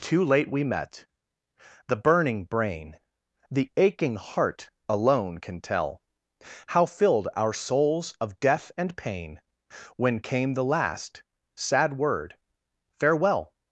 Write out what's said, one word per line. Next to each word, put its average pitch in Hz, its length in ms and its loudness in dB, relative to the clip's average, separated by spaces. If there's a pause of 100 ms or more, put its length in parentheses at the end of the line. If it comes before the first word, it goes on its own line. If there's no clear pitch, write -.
Too 175 240 2
late 147 240 4
we 143 140 -2
met, 98 420 -4 (800)
the 123 80 0
burning 127 500 2
brain, 87 520 -4 (540)
The 135 260 -2
aching 175 380 2
heart - 560 -4 (160)
alone 104 520 2
can 90 200 -10
tell, 85 400 -4 (680)
How 175 180 4
filled 143 520 2
our 107 160 0
souls 147 720 -2
of 104 180 -6
death 143 380 2
and 180 180 -4
pain 85 460 -10 (540)
When 120 240 0
came 131 340 -2
the 131 120 -2
last, 131 580 -4 (320)
sad 139 420 0
word, 110 400 -4 (600)
Farewell! 156 560 0 (160)